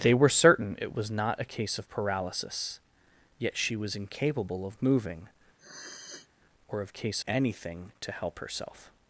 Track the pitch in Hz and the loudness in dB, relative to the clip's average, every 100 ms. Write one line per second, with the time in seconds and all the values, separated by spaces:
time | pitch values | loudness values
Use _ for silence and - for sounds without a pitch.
0 | 139 123 139 - 165 - 101 - 107 - | 6 8 6 10 8 8 0 -6 -6 -4
1 | 107 107 110 - - - 104 - - - | -4 -2 -2 -2 -6 -6 -4 -4 -6 -4
2 | 101 95 92 - - - - - _ _ | -2 -2 -4 -6 -6 -6 -6 -8 _ _
3 | _ _ _ _ 120 - - 110 104 101 | _ _ _ _ -4 -2 -2 -2 -4 -4
4 | 101 - 143 139 92 92 95 - 131 135 | -8 0 0 0 -4 -4 -6 0 4 4
5 | 104 82 95 _ _ _ - - - - | 2 -10 -14 _ _ _ -20 -18 -16 -16
6 | - - - _ _ _ _ 104 98 - | -16 -18 -20 _ _ _ _ -8 -6 -6
7 | 113 - - 131 135 98 87 85 92 _ | -4 -4 -2 0 0 -2 -10 -10 -12 _
8 | - - 87 - - - - - - _ | -10 -4 -6 -6 -10 -8 -10 -14 -20 _